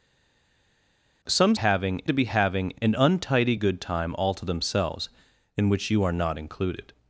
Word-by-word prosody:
Some 195 +4 +5
having 95 - +1
to 155 - +2
be 135 -1 +2
having 95 -4 0
an 110 0 +2
untidy 130 -5 +3
good 100 -5 -1
time 85 -2 -4
all 95 +2 0
to 85 - -12
themselves, 85 -2 -2 0.5
in 105 0 +2
which 100 +1 0
you 105 -2 +3
are 90 -2 0
not 85 -3 -2
included. 90 +3 -7
95 Hz, 150 wpm, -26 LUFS, 90-110 Hz, 0.5 s, Some